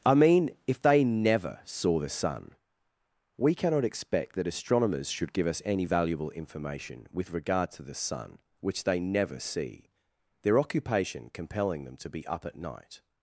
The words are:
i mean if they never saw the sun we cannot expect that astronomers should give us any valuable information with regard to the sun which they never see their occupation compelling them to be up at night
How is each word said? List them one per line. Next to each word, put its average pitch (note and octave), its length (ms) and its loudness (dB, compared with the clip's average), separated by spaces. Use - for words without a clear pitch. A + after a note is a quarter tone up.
i C3 120 6
mean E3 340 6
if C3 140 0
they D3 240 6
never A2 600 2
saw E2+ 360 0
the D2 100 -4
sun A#1 460 -4
we C#3+ 160 4
cannot D#3 320 0
expect - 500 -2
that F2+ 120 -2
astronomers F#2 640 0
should - 200 -4
give F2+ 140 0
us E2 180 -2
any F#2+ 220 0
valuable E2+ 480 0
information C#2+ 840 -10
with F2 200 -6
regard F2+ 400 -2
to - 100 -18
the C2+ 120 -14
sun G#1+ 440 -8
which - 240 -4
they F#2 160 0
never F#2 400 -2
see B1+ 480 -8
their G#2 140 4
occupation G#2 760 -2
compelling F2 500 -4
them C2 140 -12
to - 120 -12
be D#2 200 -8
up E2+ 180 -6
at - 80 -10
night - 460 -12